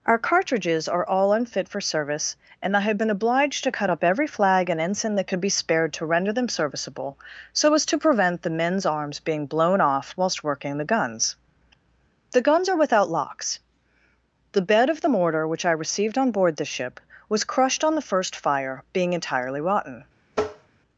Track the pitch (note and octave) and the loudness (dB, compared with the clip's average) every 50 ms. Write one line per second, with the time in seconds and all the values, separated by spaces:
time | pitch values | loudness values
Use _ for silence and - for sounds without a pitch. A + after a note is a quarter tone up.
0 | _ - A3+ A3+ - - E4+ F4+ F#4+ - C#4 G#3 - E3+ E3 D#3+ D#3 - - F3 | _ 2 2 2 2 2 0 0 2 0 -2 -2 0 0 -2 -2 -2 -2 -2 -2
1 | - - F#3 F#3+ G3 G3+ G#3 A3+ B3 A#3 - G3 F3+ - - G3+ - - - D#3 | -2 0 0 2 2 2 2 0 0 -2 -4 -6 -6 -4 -8 -6 -6 -2 -2 -2
2 | D3 C#3 D3 D#3 - - - _ _ _ - _ - G3 G3 G3+ G3 A3 G#3+ G3+ | -2 -2 -4 -4 -4 -8 -8 _ _ _ -18 _ -4 0 0 0 0 0 0 0
3 | A3+ A3 G#3 F#3+ A3 A3+ B3 C4+ D4 D4 - - - B3+ - - G#3 F#3+ E3+ D#3 | 0 -2 0 0 0 2 2 2 2 2 -2 -4 -4 -4 -2 -2 -2 -2 0 2
4 | F3+ E3+ F#3+ A#3+ D#4 D4 - - G3+ F#3+ F#3+ F#3 F3+ F3+ E3+ D#3+ D#3+ F3 G#3 - | 2 2 2 2 -2 -4 0 2 4 4 4 4 2 0 0 -2 0 -2 -2 -2
5 | - A3 G#3 G3 F#3 - G3 F3+ F3 G3+ - - - - E3 D#3+ E3 D#3 - - | -2 -2 -2 -2 -2 -2 -2 -2 0 0 -2 -2 0 2 2 2 2 0 -2 -6
6 | E3 D3+ E3 E3+ F#3 G3+ G#3+ B3 B3 A3+ - - D#3+ C#3 - C#3+ - C3+ C3 - | -2 0 0 2 2 0 0 -2 -2 -2 -2 -2 -2 -2 -4 -8 -10 -10 -10 -8
7 | C3 C#3 C#3 _ - - - - - - _ - - D4+ D4+ D#4 - - E4 D4+ | -10 -10 -10 _ -20 -20 -20 -20 -20 -6 _ 2 4 4 4 4 2 2 -2 2
8 | - D#4+ C#4 G#3 F#3 F3+ F3 E3+ - F3 D#3+ E3 E3 E3+ F#3 G3 F#3 E3+ D3+ D3+ | 4 4 4 6 4 2 2 0 -2 -2 0 0 0 0 0 0 0 0 0 0
9 | D3 C#3+ C#3+ - _ D#3+ D#3 D3+ D3 C3+ D#3 D#3 D#3+ F3 F#3+ G3 E3+ C#3+ C3+ C3+ | -4 -6 -8 -6 _ -2 -2 -2 -4 -2 0 2 4 4 4 4 4 4 2 0
10 | C3+ - - F#3 F#3 F#3 - - - D3+ C#3 C3+ - C#3+ C#3+ D3 D#3 D#3+ A3 A3+ | -2 -6 -2 -2 0 0 -2 -2 -2 -4 -4 -2 -4 -6 -4 -4 -2 0 0 0
11 | D3+ A#2+ A2 A2+ - - - _ _ _ _ _ _ _ _ _ _ _ _ _ | 0 -4 -4 -4 -4 -4 -4 _ _ _ _ _ _ _ _ _ _ _ _ _
12 | _ _ _ _ _ _ - B3 A3+ D4 D4+ E4+ F#4 G4 F#4+ D#4+ D4+ - A#3+ G#3 | _ _ _ _ _ _ 0 2 4 4 2 4 2 0 2 2 2 4 4 2
13 | G3 - E3 D#3 C#3 - - - - - - - _ _ _ _ _ _ _ _ | 2 2 0 -4 -4 -6 -10 -10 -8 -8 -8 -10 _ _ _ _ _ _ _ _
14 | _ _ _ _ _ _ _ _ _ _ - G3+ F3+ F3 G#3 A3 B3 C#4 D#4+ D4+ | _ _ _ _ _ _ _ _ _ _ -4 -2 2 4 4 4 4 4 2 0
15 | - E4 B3 F#3+ F3 E3 D#3 D#3+ D#3 D#3+ E3 D#3+ - F3+ E3 D#3 D#3+ - - - | 0 0 2 2 2 2 0 0 -2 -2 -4 -2 0 0 0 0 -2 -6 -2 -2
16 | G3+ A3 G#3 C4 C4+ B3+ G#3 G3+ F#3 F3 D#3 - D3+ - - - B2+ B2+ - - | -2 0 0 0 0 0 2 2 2 2 2 -2 -6 -6 -6 -8 -8 -8 -10 -14
17 | _ _ - - _ _ G#3+ G#3+ - - - C4 C4 C4 - - D#4 D#4 D#4+ D#4 | _ _ -20 -20 _ _ -2 -2 -2 -2 2 2 2 2 2 0 0 0 0 0
18 | - - G3+ F#3 F#3 - - - - D#3 C#3+ C#3 C3+ C3+ C3 B2+ - _ - F#3+ | -2 -2 -2 -2 -2 -4 -8 -4 -2 0 0 0 -2 -6 -8 -10 -14 _ -2 -2
19 | F3+ F3 F3 E3+ - - D3 B2+ B2 C3 C3+ C#3+ D3+ F3+ G3+ G3 - D3 B2+ A#2 | 0 0 -2 -4 -4 -4 -4 -2 -2 -2 -6 -4 -2 0 -2 -2 -2 -6 -16 -16
20 | - _ _ _ _ _ _ - G#4+ - - - _ _ _ _ _ _ _ | -18 _ _ _ _ _ _ -4 -4 -4 -8 -16 _ _ _ _ _ _ _